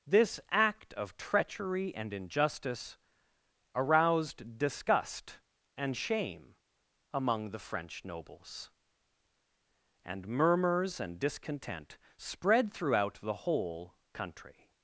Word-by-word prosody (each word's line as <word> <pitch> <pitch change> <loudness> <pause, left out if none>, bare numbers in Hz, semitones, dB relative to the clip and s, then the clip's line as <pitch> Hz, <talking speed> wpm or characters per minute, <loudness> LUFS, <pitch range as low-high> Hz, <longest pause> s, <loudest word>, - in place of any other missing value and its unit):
This 215 +2 +6
act 215 +2 +4
of - - -6
treachery 190 -2 0
and 110 -1 -7
injustice 125 - -1 0.8
aroused 155 -4 +3
disgust 145 +1 0 0.4
and 140 -2 -2
shame 215 - -3 0.6
among 115 -6 0
the 110 - -7
French 85 -4 -7
nobles, 85 -5 -11 1.3
and 95 +1 -8
murmurs 175 - +3
and 85 -1 -6
discontent 140 - -5 0.2
spread 215 +3 +3
throughout 105 - +1
the 105 0 -4
whole 90 - -3 0.2
country. - - -11
140 Hz, 95 wpm, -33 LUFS, -, 1.3 s, This